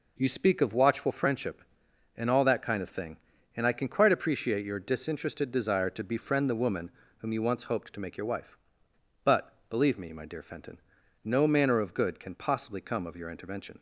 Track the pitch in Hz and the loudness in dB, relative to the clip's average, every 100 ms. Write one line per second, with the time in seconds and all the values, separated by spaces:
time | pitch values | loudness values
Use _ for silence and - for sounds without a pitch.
0 | _ - 135 - 190 185 123 113 135 - | _ -2 -2 2 2 4 0 6 4 4
1 | 139 - 135 135 87 - _ _ _ _ | -2 0 0 0 -6 -10 _ _ _ _
2 | _ - 117 131 135 120 - 104 90 - | _ -6 2 4 4 2 0 -2 -2 -6
3 | 85 78 _ _ _ - 120 120 135 - | -8 -12 _ _ _ -2 0 0 -4 4
4 | 208 180 165 139 127 104 101 101 - 131 | 4 4 0 -2 0 -2 -2 -6 -2 -2
5 | - 151 151 - 135 127 107 98 92 - | -2 -4 -6 -4 -2 -2 0 0 0 -4
6 | 95 113 - 139 139 113 123 92 87 _ | -6 -6 -2 0 0 0 0 -2 -8 _
7 | _ _ 113 110 113 120 - 117 - - | _ _ -4 -2 0 -2 -2 -4 -4 -10
8 | 92 - 107 101 - - _ _ _ _ | -8 -6 -4 -6 -8 -20 _ _ _ _
9 | _ _ - 117 - _ _ 117 147 113 | _ _ 4 4 2 _ _ 2 2 0
10 | 85 80 78 82 - 82 - 82 _ _ | -8 -12 -10 -12 -12 -14 -12 -18 _ _
11 | _ _ 107 127 151 147 139 117 98 - | _ _ -2 2 4 4 4 2 0 0
12 | 101 82 98 87 - - - 98 - 113 | -2 -2 -14 -8 -2 -2 -4 -10 -6 -4
13 | 85 87 82 85 90 98 - 90 | -4 -8 -12 -10 -10 -10 -12 -18